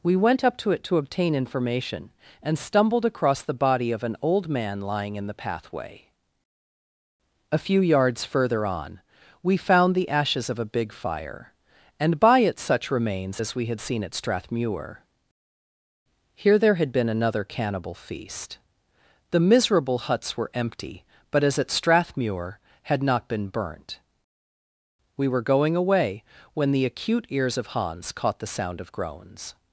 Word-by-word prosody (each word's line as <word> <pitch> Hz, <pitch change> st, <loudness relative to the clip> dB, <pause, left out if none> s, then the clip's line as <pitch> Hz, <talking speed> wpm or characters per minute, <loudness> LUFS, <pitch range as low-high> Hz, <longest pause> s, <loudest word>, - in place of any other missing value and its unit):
We 175 Hz, +1 st, +3 dB
went 235 Hz, +7 st, +4 dB
up 250 Hz, -, +3 dB
to 205 Hz, -, -1 dB
it 170 Hz, -, -1 dB
to 180 Hz, -, +2 dB
obtain 160 Hz, +2 st, 0 dB
information 125 Hz, -1 st, -3 dB, 0.3 s
and 155 Hz, +2 st, -1 dB
stumbled 220 Hz, +9 st, +2 dB
across 145 Hz, -11 st, +1 dB
the -, -, -4 dB
body 125 Hz, -2 st, +1 dB
of 115 Hz, +1 st, -4 dB
an 115 Hz, -3 st, -4 dB
old 170 Hz, +3 st, +1 dB
man 105 Hz, -8 st, -3 dB
lying 100 Hz, +1 st, -5 dB
in 100 Hz, 0 st, -7 dB
the 105 Hz, -, -7 dB
pathway. -, -, -10 dB, 1.5 s
A 155 Hz, -, +2 dB
few 195 Hz, +4 st, +2 dB
yards 135 Hz, -9 st, +3 dB
further 125 Hz, -5 st, 0 dB
on 90 Hz, -7 st, -6 dB, 0.4 s
we 190 Hz, +2 st, +3 dB
found 180 Hz, 0 st, +5 dB
the 185 Hz, 0 st, 0 dB
ashes 140 Hz, -4 st, +1 dB
of 120 Hz, -2 st, -4 dB
a 115 Hz, -1 st, -6 dB
big 115 Hz, -4 st, -2 dB
fire -, -, -8 dB, 0.5 s
and 155 Hz, +1 st, +1 dB
by 240 Hz, +4 st, +9 dB
it 230 Hz, -, +3 dB
such -, -, -1 dB
remains 100 Hz, -5 st, -2 dB
as 110 Hz, +1 st, -4 dB
we 120 Hz, -2 st, -2 dB
had 115 Hz, -2 st, -5 dB
seen 115 Hz, -1 st, -4 dB
at 95 Hz, -, -10 dB
Strathmuir. 115 Hz, -3 st, -4 dB, 1.4 s
Here 205 Hz, +1 st, +5 dB
there 215 Hz, -2 st, +6 dB
had 155 Hz, -8 st, -1 dB
been 125 Hz, -3 st, +2 dB
another 110 Hz, -2 st, 0 dB
cannibal 100 Hz, -4 st, -5 dB
feast. -, -, -11 dB, 0.7 s
The 175 Hz, -, +4 dB
miserable 175 Hz, -, +5 dB
huts -, -, -3 dB
were -, -, -4 dB
empty, 120 Hz, -2 st, -6 dB, 0.3 s
but 145 Hz, 0 st, +3 dB
as 140 Hz, -2 st, +3 dB
at -, -, -1 dB
Strathmuir, 110 Hz, -, +1 dB, 0.2 s
had 140 Hz, -2 st, -1 dB
not 125 Hz, -5 st, +1 dB
been 105 Hz, -4 st, -4 dB
burnt. -, -, -7 dB, 1.2 s
We 140 Hz, 0 st, 0 dB
were 130 Hz, -1 st, 0 dB
going 140 Hz, +6 st, +3 dB
away 180 Hz, -, +2 dB, 0.3 s
when 145 Hz, -2 st, +1 dB
the 135 Hz, -1 st, +2 dB
acute 225 Hz, -, -2 dB
ears 130 Hz, -3 st, 0 dB
of -, -, -4 dB
Hans 85 Hz, +2 st, -5 dB
caught -, -, -3 dB
the -, -, -7 dB
sound 90 Hz, -1 st, -5 dB
of -, -, -13 dB
groans. -, -, -10 dB
130 Hz, 160 wpm, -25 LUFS, 115-170 Hz, 1.5 s, by